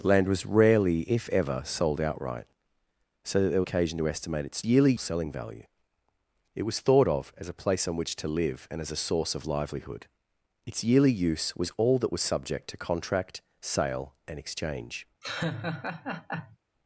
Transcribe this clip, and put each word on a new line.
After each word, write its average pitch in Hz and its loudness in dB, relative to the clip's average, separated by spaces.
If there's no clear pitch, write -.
Land 98 6
was 98 0
rarely, 101 6
if 113 -2
ever, 69 0
sold 76 -2
outright, 65 -4
so 98 2
that 95 4
there 92 4
occasion 87 0
to 78 0
estimate 78 -4
its - -10
yearly 131 6
selling 82 -4
value. 57 -10
It 92 -6
was 110 -4
thought 135 6
of 71 -2
as 82 -10
a - -10
place 95 0
on 85 -2
which 82 -4
to 80 -6
live 78 -2
and 80 -8
as 78 -8
a 76 -6
source - -2
of 69 -8
livelihood. 71 -6
Its - -8
yearly 131 6
use 85 -2
was 87 -4
all 127 2
that 120 -2
was 85 -4
subject 71 -4
to - -14
contract, - -4
sale, 69 -4
and 78 -10
exchange. 69 -8